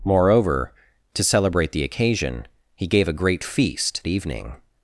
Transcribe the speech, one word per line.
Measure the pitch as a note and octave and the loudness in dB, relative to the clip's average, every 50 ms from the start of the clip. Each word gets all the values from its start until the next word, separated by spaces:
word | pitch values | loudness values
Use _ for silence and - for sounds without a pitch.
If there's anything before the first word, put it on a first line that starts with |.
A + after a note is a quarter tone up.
| - | 0
Moreover, | G2 F#2+ F#2 F2+ F#2+ G#2+ A#2+ G#2+ F2 C#2+ C2 B1 - _ _ _ _ _ _ _ _ _ | 2 2 4 4 4 4 4 2 0 -2 -2 -4 -8 _ _ _ _ _ _ _ _ _
to | - - | -4 -2
celebrate | - - G#2 G2 F#2+ E2+ F2+ E2 D2+ | 2 2 2 2 2 2 0 0 0
the | - D#2+ C#2 | -2 -4 -4
occasion, | C2+ - - A#2 A#2 A#2 G2 - C2 B1 B1 - - _ _ _ _ _ | -4 -2 -2 0 0 0 -2 -4 -6 -6 -8 -12 -16 _ _ _ _ _
he | _ G2 | _ 2
gave | E2 - G2+ F#2+ | 4 4 4 4
a | E2+ D#2 | 2 -2
great | - F#2 F#2 F2+ E2+ - | 0 0 0 0 0 -4
feast | - - - C3 F2 - - - - - - - | -4 0 0 0 0 0 -4 -6 -6 -6 -6 -4
evening. | - F2+ G2 - D#2+ B1+ G#1+ G1+ A1+ - - _ _ _ _ | -2 -4 -2 -4 -6 -8 -8 -10 -12 -16 -16 _ _ _ _